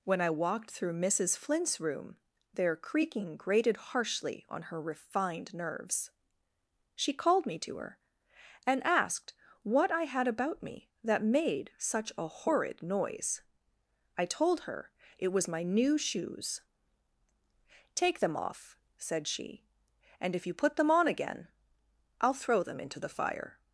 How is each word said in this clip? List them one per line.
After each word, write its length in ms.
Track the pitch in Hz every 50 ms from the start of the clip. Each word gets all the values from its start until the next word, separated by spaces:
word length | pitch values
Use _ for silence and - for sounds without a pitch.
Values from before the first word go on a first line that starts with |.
| _
When 180 | 190 190 180
I 100 | 175 170
walked 400 | 160 151 170 175 202 226 220 -
through 220 | - - - 175 170
Missus 420 | 170 175 190 202 - 190 175 -
Flint's 440 | - - - 294 330 349 - - -
room, 380 | 160 156 135 - - - - _ _ _ _ _ _ _ _
their 220 | - 185 170 160
creaking 640 | 160 - - - 302 320 320 - 220 202 170 151
grated 400 | - - 185 202 220 233 240 208
harshly 680 | - - - - 254 226 220 - - - 147 - - _ _
on 140 | - - 165
her 180 | - 170 160
refined 720 | 151 165 151 - - _ - 196 190 180 165 170 - - -
nerves. 560 | 175 175 160 143 - - - - - - - _ _ _ _ _ _ _ _ _ _ _ _ _ _ _ _ _
She 180 | - - - 285
called 320 | - - 339 359 392 -
me 140 | 214 160 165
to 180 | - - -
her, 220 | - 60 - - _ _ _ _ _ _ _ _ - - - - - _
and 180 | 254 269 277 -
asked 500 | 330 349 330 - - - - _ - - _ _ - - _
what 300 | _ 196 226 277 339 381
I 120 | 330 330 330
had 240 | 277 254 262 247
about 360 | 254 226 220 190 196 - - -
me 260 | - - - _ _ _ _ -
that 200 | 226 214 - 214
made 460 | 214 233 294 339 269 151 - - - _
such 340 | _ - - - 220 220 - -
a 100 | - 165
horrid 540 | 156 - - - 320 311 226 143 - - -
noise. 600 | - 170 196 202 170 - - - - - - - _ _ _ _ _ _ _ _ _ _ _ _ _ _ _
I 80 | - 180
told 360 | 175 - - 302 359 349 -
her 300 | - - - - - - _ _ - - -
it 160 | - 185 190 185
was 160 | 196 175 180
my 140 | 165 165 175
new 340 | 180 190 220 247 285 302
shoes. 640 | 294 - - - 190 165 - - - - - - - _ _ _ _ _ _ _ _ _ _ _ _ _ _ _ _ _ _ _ _ _ _ - - _ _ _
"Take 260 | - 359 359 349 -
them 180 | - 165 151
off," 400 | - 87 - - - - - - _ _ _ _
said 300 | _ - - 170 160 151
she; 380 | - - - - - - - _ _ _ _ _ _ _ _ _ _ - _
"and 140 | - 180 175
if 120 | 180 -
you 80 | 175 170
put 240 | - - 302 302
them 120 | - 302 302
on 180 | 311 339 339
again, 420 | 302 165 - - - - - - - _ _ _ _ _ _ _ _ _ _ _ _ _ _
I'll 120 | - 254 269
throw 300 | 269 - - 240 196 170
them 160 | - - -
into 200 | - 143 - -
the 100 | - -
fire." 500 | - - - - - - - - - _ _ _